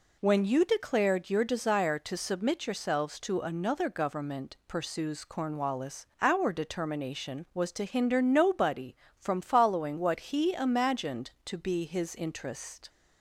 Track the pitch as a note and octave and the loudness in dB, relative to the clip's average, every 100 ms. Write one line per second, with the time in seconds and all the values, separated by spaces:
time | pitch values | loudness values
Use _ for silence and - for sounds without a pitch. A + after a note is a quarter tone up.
0 | _ _ G3+ G3+ G3 C4+ F4 G#4+ - A#3 | _ _ 4 4 4 4 4 2 2 2
1 | G3+ F#3+ - G3+ A#3 A#3+ A3 G#3 E3+ D3+ | 4 2 0 0 0 0 2 2 2 0
2 | - F3 - F#3 A3 E4 - G3+ - D3+ | -4 -6 -4 -2 0 -2 -4 -4 -2 0
3 | D3+ - - F#3 E3+ E3 G3 D4 E4+ F3 | 0 -6 -4 -2 -2 -2 -2 0 -2 -2
4 | D3 D#3 C#3+ C#3 C3+ - - F3 - - | -2 -2 -6 -8 -10 -16 -8 -6 -6 -4
5 | D#3 D3+ - - D#3 D3+ C#3 C3 C3+ - | -4 -6 -10 -6 -4 -2 -2 -2 -6 -12
6 | - _ A#3+ F#4 D#4+ D#3+ D#3 - D#3 D3+ | -18 _ 2 4 2 0 -4 -4 -4 -4
7 | C3+ C#3+ - C3+ E3+ F3+ F3 - G3+ B3+ | -6 -8 -8 -8 -8 -4 -2 -2 -2 0
8 | B3 B3+ B3+ C#4 F#4 F#4 E3+ C3 B2+ - | 2 4 6 6 6 4 0 0 -10 -16
9 | - _ - F#3 - B3 A3+ F3+ D3+ D3+ | -20 _ -2 -2 4 6 6 4 -2 0
10 | F3 E3 - C#4+ E4 - C4 B3 B3+ C4 | 0 0 -2 0 0 0 0 2 2 0
11 | D#3 A#2+ C3 _ - F3 F#3+ F3 D#3+ F3+ | -2 -4 -8 _ -10 -6 -2 -2 -2 -4
12 | E3+ - E3 - C#3 A#2 - - - _ | -4 -4 -6 -6 -8 -8 -12 -16 -20 _
13 | _ _ | _ _